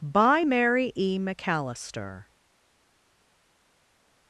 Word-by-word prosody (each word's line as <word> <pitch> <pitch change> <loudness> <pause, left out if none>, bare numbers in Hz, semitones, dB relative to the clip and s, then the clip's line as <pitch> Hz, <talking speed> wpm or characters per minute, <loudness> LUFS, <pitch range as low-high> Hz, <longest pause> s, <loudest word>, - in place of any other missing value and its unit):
BY 235 - +4
MARY 250 -4 +2
E. 190 0 -2
McALLISTER. 125 - -6
190 Hz, 55 wpm, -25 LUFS, -, -, BY